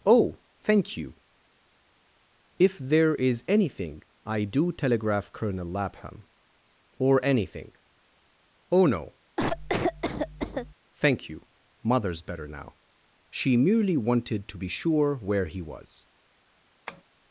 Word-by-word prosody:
"Oh, - - +6 0.2
thank 210 -4 +2
you!" - - -8 1.4
"If 190 +1 +5
there 155 +3 +4
is 130 -3 +1
anything 130 - 0 0.2
I 110 -1 -1
do 140 - +1
telegraph 110 - 0
Colonel 95 -5 -5
Lapham, 95 +2 -7 0.7
or 135 0 +5
anything?" 130 -7 0 1.0
"Oh 185 +1 +7
no, 90 - 0 1.8
thank - - +2
you; - - -13 0.4
mother's 105 -9 +1
better 80 -3 -9
now. 75 -2 -14 0.5
She 130 -2 +2
merely 190 - +4
wanted 115 -3 0
to - - -8
be 95 - -6
sure 150 - +1
where 100 -4 -1
he 90 +3 -9
was." 80 - -12
120 Hz, 105 wpm, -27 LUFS, 100-150 Hz, 1.8 s, Oh